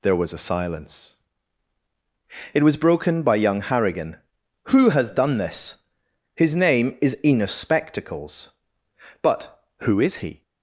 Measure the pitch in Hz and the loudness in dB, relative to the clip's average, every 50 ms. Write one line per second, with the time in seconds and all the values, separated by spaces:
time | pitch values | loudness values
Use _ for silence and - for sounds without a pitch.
0 | - 101 92 87 87 82 87 82 - - 90 87 90 87 85 78 76 - - - | 2 0 0 0 0 -4 -2 -2 -2 0 0 -2 -4 -6 -8 -10 -12 -14 -12 -12
1 | - - _ _ _ _ _ _ _ _ _ _ _ _ _ _ _ _ _ _ | -12 -14 _ _ _ _ _ _ _ _ _ _ _ _ _ _ _ _ _ _
2 | _ _ _ _ _ _ - - - - _ 156 147 156 143 - 151 165 170 165 | _ _ _ _ _ _ -20 -20 -20 -4 _ 4 4 4 2 4 2 2 2 2
3 | - 180 165 165 151 127 107 107 107 101 98 101 101 - 131 120 113 95 82 87 | 2 0 -2 0 2 2 2 4 2 2 0 0 -2 -2 0 0 0 0 -2 -4
4 | 80 80 85 - _ _ _ _ _ _ _ _ _ - - 269 262 226 151 143 | -10 -10 -12 -16 _ _ _ _ _ _ _ _ _ 2 4 4 4 4 4 2
5 | 123 113 - - 131 147 139 110 92 82 - - - - - _ _ _ _ _ | -2 0 0 0 0 0 0 -2 -2 -4 -4 -4 -4 -4 -6 _ _ _ _ _
6 | _ _ _ _ _ _ _ - 165 156 151 175 185 170 135 120 117 131 131 - | _ _ _ _ _ _ _ 0 0 0 2 0 2 2 2 2 0 -2 -2 0
7 | 147 135 123 - - 151 139 117 104 95 - - - - 160 156 - - - - | -2 -2 -2 0 2 2 2 2 0 -2 -2 -4 0 0 -2 -2 -2 -4 -10 -10
8 | - - 87 76 73 76 - - - - _ _ _ _ _ _ _ _ _ _ | -8 -8 -12 -12 -10 -8 -8 -10 -10 -12 _ _ _ _ _ _ _ _ _ _
9 | - - - _ - 151 - - - - _ _ _ _ _ _ - 123 104 98 | -20 -20 -18 _ 0 0 0 0 -6 -18 _ _ _ _ _ _ -2 0 0 2
10 | 127 185 - - - 80 76 _ _ _ _ _ | 2 0 0 -4 -4 -12 -12 _ _ _ _ _